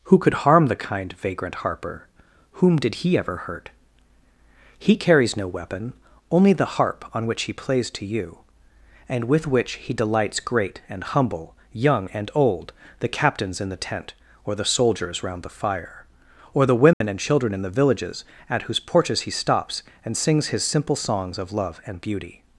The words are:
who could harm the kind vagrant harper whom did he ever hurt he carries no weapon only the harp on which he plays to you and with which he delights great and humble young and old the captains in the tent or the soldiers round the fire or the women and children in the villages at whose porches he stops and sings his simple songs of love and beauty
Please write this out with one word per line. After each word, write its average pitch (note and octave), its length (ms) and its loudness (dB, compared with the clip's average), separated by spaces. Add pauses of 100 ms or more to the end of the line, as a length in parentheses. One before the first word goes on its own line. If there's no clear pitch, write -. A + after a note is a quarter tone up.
who - 140 8
could D#3+ 160 4
harm D3+ 340 6
the A2 80 0
kind F#2+ 380 -8
vagrant F#2 420 -6
harper D#2+ 520 -6 (460)
whom F3+ 240 4
did A#2 180 0
he F3 220 0
ever F2+ 200 -2
hurt - 320 -12 (1080)
he - 200 4
carries C#3+ 400 4
no G2 100 -4
weapon F#2 460 -8 (360)
only F#3+ 240 6
the D3 240 -2
harp A#2 260 0 (100)
on A2+ 140 -4
which A2+ 160 -4
he G#2+ 100 -6
plays B2 360 -2
to - 160 -10
you G2 320 -6 (720)
and A#2+ 160 -4
with D3+ 200 2
which C3 280 0
he - 200 -8
delights A2 460 0
great G#2+ 480 -2
and G2 160 -10
humble F#2+ 540 -2 (160)
young A2 400 0
and G#2 200 -6
old A2 380 0 (280)
the A#2+ 80 -4
captains A2 520 -2
in G2+ 80 -4
the F#2 80 -6
tent - 380 -10 (320)
or G#2 100 -4
the G2+ 80 -6
soldiers F#2+ 600 0
round F2+ 200 -8
the - 60 -12
fire - 560 -6 (480)
or C#3 120 4
the B2+ 120 4
women B2+ 320 6
and G2 100 -4
children B2+ 340 0
in G2 120 -4
the F#2+ 60 -4
villages A2 540 0 (240)
at A#2 160 -2
whose A#2 140 -6
porches - 440 2
he G#2 100 -8
stops - 500 -2 (240)
and A2+ 100 -4
sings D3+ 320 2
his A2 160 -2
simple D3+ 320 0
songs F#2+ 440 -4
of F#2 120 -8
love G2 320 -6
and F#2 160 -12
beauty F#2 440 -8 (140)